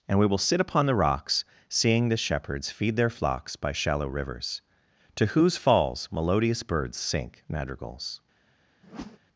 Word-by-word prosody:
And 100 - +2
we 105 - +6
will 100 -1 +2
sit 175 - +3
upon 155 -6 +2
the 135 -2 +3
rocks, 70 - +2 0.2
Seeing 115 +1 +3
the 115 - +2
shepherds 70 -10 -3
feed 110 +2 -2
their 120 0 +3
flocks 115 - -4
By - - -4
shallow 75 -1 -1
rivers, 65 -3 -6 0.5
to 110 - +3
whose 165 +9 +4
falls 60 - +3
Melodious 110 +8 +1
birds 75 - -3
sink - - -4
madrigals. 70 -5 -8
100 Hz, 150 wpm, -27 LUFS, 70-115 Hz, 0.5 s, we